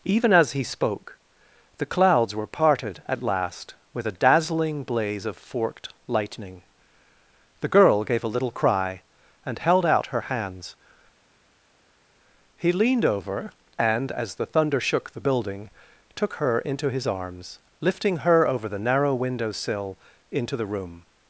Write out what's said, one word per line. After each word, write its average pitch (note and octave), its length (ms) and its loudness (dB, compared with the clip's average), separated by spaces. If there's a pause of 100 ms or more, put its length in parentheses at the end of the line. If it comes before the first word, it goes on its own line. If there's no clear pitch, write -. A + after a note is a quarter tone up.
Even G#3+ 280 2
as E3+ 200 6
he C#3 100 -2
spoke, - 540 -4 (600)
the - 80 -4
clouds C3+ 500 2
were G#2+ 120 -4
parted C#3+ 600 0
at B2+ 140 -4
last F#2+ 540 -4 (180)
with A2+ 140 -4
a F#2+ 100 -4
dazzling D#3 680 4
blaze G#2 420 -2
of G#2+ 120 -4
forked - 520 -6 (180)
lightning. G#2 540 -6 (1000)
The - 60 -4
girl C#3 360 6
gave A#2 200 -2
a A2+ 80 -4
little B2 200 -2
cry F#2+ 500 0 (440)
and A#2+ 140 -6
held F3+ 260 2
out C3 220 2
her A#2+ 140 -2
hands. G2 540 -6 (1800)
He E3+ 160 0
leaned A3+ 320 2
over, G2+ 480 -2 (260)
and, A#2+ 340 0
as A#2 240 -6
the A2 100 -4
thunder D3+ 340 0
shook - 320 -2
the B2+ 80 -12
building, G#2 480 -2 (460)
took - 200 -4
her B2 260 0
into C#3 280 -4
his B2 180 -2
arms, F2+ 520 -6 (220)
lifting F#3 380 -2
her E3 280 4
over A2+ 220 -2
the G2 100 -6
narrow C3+ 340 2
window B2 380 -2
sill G2+ 460 -4 (340)
into C3+ 240 -4
the A2+ 120 -4
room. F2+ 360 -6 (260)